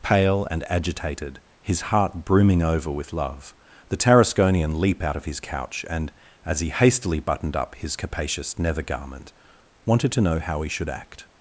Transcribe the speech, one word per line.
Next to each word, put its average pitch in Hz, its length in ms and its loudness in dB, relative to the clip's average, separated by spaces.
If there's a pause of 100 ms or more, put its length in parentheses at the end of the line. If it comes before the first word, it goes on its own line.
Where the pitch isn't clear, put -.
Pale 98 480 2
and 82 200 -4
agitated, 78 720 -4 (200)
his 92 220 -2
heart 98 420 -2
brimming 95 380 6
over 80 280 0
with 73 220 -6
love, 69 420 -6 (340)
the 95 80 -2
Tarasconian 92 800 4
leap 95 240 0
out 73 140 -4
of 71 80 -8
his 73 160 -8
couch, - 480 -10
and, 80 240 -4 (320)
as 82 160 -4
he 80 80 -2
hastily 87 520 2
buttoned 76 360 -4
up 67 200 -6
his - 220 -8
capacious - 640 -6
nether 80 240 0
garment, 67 500 -10 (520)
wanted 117 280 2
to 123 80 0
know 82 180 2
how 78 240 -6
he 78 60 -6
should 76 200 -6
act. - 380 -14 (140)